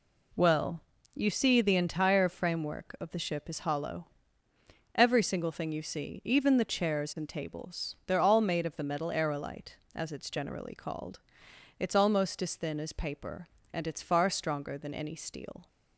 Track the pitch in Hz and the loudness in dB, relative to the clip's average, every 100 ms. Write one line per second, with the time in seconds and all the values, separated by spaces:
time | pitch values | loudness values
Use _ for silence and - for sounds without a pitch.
0 | _ _ _ - 175 151 - 170 _ _ | _ _ _ 2 4 4 0 -6 _ _
1 | _ - 208 - 269 247 202 185 175 170 | _ -2 -2 2 4 6 6 4 2 2
2 | 190 196 180 - 175 165 151 - - - | 4 6 4 2 0 0 -2 -6 -12 -12
3 | 165 170 - 151 - 160 165 147 147 170 | -8 -6 -4 -4 -6 -6 -2 0 -2 -8
4 | 165 _ _ _ _ _ - _ _ - | -10 _ _ _ _ _ -20 _ _ 4
5 | 233 247 - 180 165 - 160 156 156 156 | 6 6 2 -2 -2 -2 -4 -4 -6 -6
6 | 139 - - 262 269 262 220 - 170 151 | -6 -8 2 4 6 4 2 0 0 0
7 | 147 - 151 160 - - 180 - - - | -2 -6 -6 -6 -6 -8 -12 -10 -10 -10
8 | - 185 180 220 214 175 165 - 143 143 | -2 4 6 6 4 0 -2 -4 -4 -2
9 | 165 160 156 143 151 - - - _ - | -2 0 0 -2 -6 -10 -16 -20 _ -8
10 | 156 143 - 151 139 - - - - - | -6 -6 -8 -8 -6 -8 -10 -10 -8 -8
11 | - 190 _ _ - - - _ 180 202 | -10 -14 _ _ -20 -20 -20 _ 0 4
12 | 202 202 190 - 180 - 160 151 160 - | 4 4 0 -2 -6 -4 -6 -4 -6 -4
13 | 160 143 - - 170 _ _ 165 160 - | -4 -4 -8 -10 -14 _ _ -6 -6 -8
14 | - 170 190 - - 147 143 143 147 - | 0 4 4 0 -4 -4 -6 -8 -8 -8
15 | 151 160 - - - - 175 _ _ | -8 -8 -12 -12 -14 -14 -20 _ _